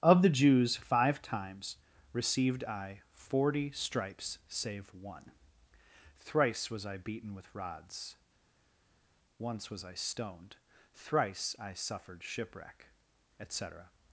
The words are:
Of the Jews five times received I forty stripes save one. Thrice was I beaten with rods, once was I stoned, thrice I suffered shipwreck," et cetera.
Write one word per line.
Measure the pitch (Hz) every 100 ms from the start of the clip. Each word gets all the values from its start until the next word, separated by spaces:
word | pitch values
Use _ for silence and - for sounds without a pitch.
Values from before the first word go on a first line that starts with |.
Of | 160 180
the | 185
Jews | 131 143 127 120
five | - - 123 131 147
times | - 107 95 98 - - _ - -
received | 117 - - 131 127
I | 120 104 98 98 _
forty | - - 135 143 147 143
stripes | - - 123 95 - - - _
save | - 117 101 95 92
one. | 98 80 67 _ - _ _ - _ - - _
Thrice | - 156 131 107 -
was | 113 101
I | 98
beaten | 90 110 107
with | 95 -
rods, | 107 92 80 90 - - - _ _ _ _ _ _ _ _ _ _ _ _
once | 117 110 -
was | 101
I | 92
stoned, | 90 - - 110 87 95 - _ _ _
thrice | - - 151 107 95 - -
I | 104
suffered | 92 - 98 - 87
shipwreck," | - - 113 87 80 - - _ _ _ _ _
et | 104
cetera. | - 87 82 85 _ _